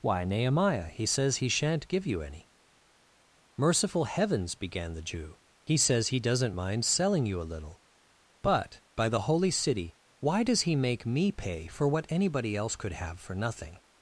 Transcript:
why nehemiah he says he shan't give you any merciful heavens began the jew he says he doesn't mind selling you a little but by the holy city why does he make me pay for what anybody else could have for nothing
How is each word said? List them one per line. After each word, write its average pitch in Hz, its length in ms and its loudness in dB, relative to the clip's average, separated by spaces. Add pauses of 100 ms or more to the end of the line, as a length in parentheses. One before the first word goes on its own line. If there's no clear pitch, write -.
why 92 240 0
nehemiah 123 640 2
he 110 160 -4
says 135 320 0
he 123 120 -2
shan't 151 380 0
give 190 200 -2
you 90 160 -2
any 73 260 -12 (1040)
merciful 170 500 2
heavens 117 500 0
began 87 380 -6
the 80 120 -8
jew 78 320 -8 (300)
he 151 100 4
says 117 300 4
he 131 120 0
doesn't 120 360 0
mind 95 320 -2
selling 180 400 2
you 92 160 -2
a 82 100 -6
little 80 300 -10 (600)
but - 380 0 (160)
by 113 140 2
the 110 180 0
holy 175 220 4
city 104 460 -2 (260)
why 175 200 2
does 233 200 2
he 165 120 2
make 127 320 2
me 156 260 2
pay 85 360 -6
for - 180 -2
what 151 240 0
anybody 139 460 0
else 107 200 -2
could 98 160 -6
have 82 260 -6
for - 160 -10
nothing 95 460 -6 (220)